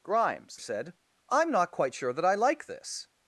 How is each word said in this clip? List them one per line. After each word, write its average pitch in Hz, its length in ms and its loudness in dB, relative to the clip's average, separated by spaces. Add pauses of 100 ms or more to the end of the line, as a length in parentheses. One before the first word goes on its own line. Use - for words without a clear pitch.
"Grimes," 185 540 -2
said, 120 340 -8 (380)
"I'm 320 200 4
not 180 220 2
quite 135 220 0
sure 127 180 -2
that 160 140 0
I 190 80 4
like 254 320 0
this." - 420 -12 (200)